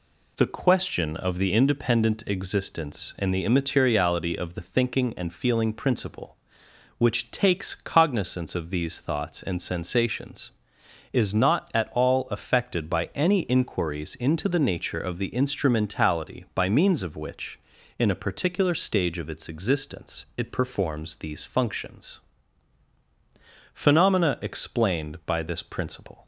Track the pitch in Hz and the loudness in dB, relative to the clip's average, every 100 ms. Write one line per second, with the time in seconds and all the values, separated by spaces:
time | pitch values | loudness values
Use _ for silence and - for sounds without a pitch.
0 | _ _ _ - 120 - - 180 - - | _ _ _ 0 0 2 4 4 2 -2
1 | 78 78 92 87 95 104 139 143 - 117 | -2 -2 -2 0 2 4 4 2 2 2
2 | 110 110 - 101 92 101 - - 73 - | 2 0 -2 -4 0 -2 -2 -6 -6 -6
3 | - - 98 92 90 131 135 139 131 107 | -8 -4 -2 0 2 2 2 2 4 4
4 | 87 87 85 - 87 87 - - 127 135 | 2 0 -2 -4 -6 -8 -2 0 2 2
5 | 123 - 87 - 123 117 113 107 135 120 | 0 -2 -6 -2 0 2 0 0 -2 -2
6 | 92 - - _ _ _ - - - _ | -4 -10 -14 _ _ _ -20 -20 -20 _
7 | 120 - - - 196 180 - - - 165 | 2 2 -6 0 2 2 -4 -8 2 4
8 | 165 120 95 90 82 - 85 90 82 - | 6 2 -2 -4 -4 -4 -2 -2 -2 -4
9 | - 73 73 - - 92 - 87 85 120 | -4 -4 -4 -8 -4 -4 -2 -2 0 0
10 | 117 - - - - _ _ _ - - | 0 -4 -10 -12 -16 _ _ _ -20 -20
11 | - 131 101 107 135 170 - 117 110 123 | -4 0 2 2 2 2 0 -2 0 0
12 | 127 131 - 101 - 127 - 87 78 82 | 2 2 -2 -8 0 -2 0 -6 -2 -2
13 | 85 - 165 202 - 127 127 - 82 73 | -2 0 2 2 2 2 2 -2 -2 -4
14 | 76 - 127 160 190 170 127 85 - - | -6 -2 0 0 0 2 2 0 -4 -4
15 | 90 87 98 123 143 - 135 117 104 - | -4 -4 -4 0 0 2 2 2 0 2
16 | 107 85 80 82 - - 92 117 196 151 | 2 2 -4 -12 -6 -2 2 4 4 2
17 | 90 82 73 - - - _ _ - - | -2 -6 -8 -8 -14 -14 _ _ -20 0
18 | 113 92 101 - 180 180 185 170 - 101 | 0 2 -2 -2 -2 0 0 0 0 0
19 | 90 85 78 80 - 80 101 139 - - | 0 -2 -8 -6 -8 -4 0 0 -2 -8
20 | - - - - 117 - 127 - 85 76 | -12 -14 -12 -10 -6 -4 -2 0 -2 -2
21 | 78 - 78 76 - - 120 - - - | -8 -8 -8 -8 -2 0 0 -4 -10 -14
22 | - - _ _ _ _ _ _ _ _ | -16 -16 _ _ _ _ _ _ _ _
23 | _ _ _ _ - - - - 147 151 | _ _ _ _ -20 -20 -20 2 4 6
24 | 190 190 165 - 104 - - 120 107 85 | 6 4 2 0 -4 -4 -4 2 2 2
25 | 76 80 - 82 82 82 - - 82 - | -2 -8 -2 -2 -2 -6 -4 -6 -6 -8
26 | - - | -14 -18